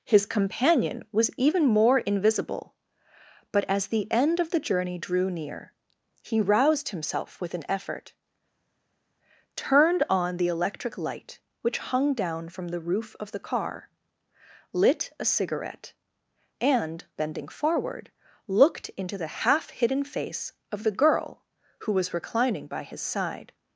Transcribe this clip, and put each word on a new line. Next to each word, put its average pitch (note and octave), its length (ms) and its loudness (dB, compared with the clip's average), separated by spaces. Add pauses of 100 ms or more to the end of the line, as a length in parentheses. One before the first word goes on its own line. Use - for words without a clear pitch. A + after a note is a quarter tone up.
His G#3 220 6
companion G#3+ 840 0
was A3+ 260 2
even D#4 280 4
more A3+ 340 6
invisible, G3+ 760 0 (760)
but G3+ 160 0
as G3 200 0
the G#3+ 240 -2
end D4+ 280 2
of E4+ 120 -2
the E4 80 0
journey F3+ 380 -2
drew F3+ 320 0
near D3+ 440 -8 (500)
he A3 160 0
roused A3+ 500 2
himself - 520 -6
with F3 140 -4
an E3 120 -6
effort, - 460 -6 (1400)
turned E4 540 4
on F3+ 260 0
the F3 120 2
electric F3 500 -4
light C#3+ 420 -8 (220)
which - 160 -2
hung C#4 340 0
down E3 380 -2
from F3 180 -8
the E3+ 140 -4
roof G3 360 -2
of G3+ 140 -8
the G3+ 80 -6
car, E3 480 -6 (840)
lit G3 440 2
a A#3 60 -8
cigarette, - 680 -4 (680)
and, F3+ 460 0 (100)
bending D#3 320 -4
forward, - 640 -4 (340)
looked B3 440 4
into F#3+ 260 -6
the E3+ 240 -8
half C#4+ 300 2
hidden C4 340 0
face - 480 -6 (180)
of G#3 140 -6
the G#3+ 80 2
girl B3+ 500 0 (380)
who G#3+ 140 -2
was F#3 180 0
reclining F#3+ 540 -2
by C#3+ 180 -6
his - 160 -12
side. E3+ 540 -6 (220)